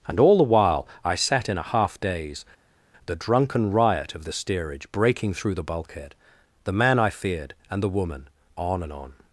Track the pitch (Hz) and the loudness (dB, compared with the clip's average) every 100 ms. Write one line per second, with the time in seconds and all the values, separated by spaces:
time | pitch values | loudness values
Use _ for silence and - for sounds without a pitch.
0 | - 87 151 202 135 110 95 85 - - | -4 4 6 6 6 6 4 0 -4 -6
1 | 87 90 - 131 - 92 - 117 101 - | -4 -2 0 -2 0 -4 -2 0 0 -2
2 | 98 87 76 71 - _ _ _ _ _ | -4 -4 -8 -12 -18 _ _ _ _ _
3 | - 110 - 123 135 127 107 104 117 82 | -10 -8 2 2 4 0 2 4 4 2
4 | - 85 78 - - 92 80 71 - 98 | -4 -10 -10 -8 -4 -4 -4 -10 -8 0
5 | 117 123 107 90 107 92 85 82 78 - | 2 2 -4 -2 -4 -4 -4 -8 -8 -14
6 | 71 - _ _ _ _ - 98 127 127 | -16 -20 _ _ _ _ -4 2 4 4
7 | 107 - 98 85 71 - _ 98 101 95 | 2 0 -4 -4 -6 -16 _ -4 -2 0
8 | 90 69 69 _ _ - 87 92 80 71 | -2 -6 -14 _ _ -6 -4 -2 -4 -10
9 | 67 - _ | -14 -18 _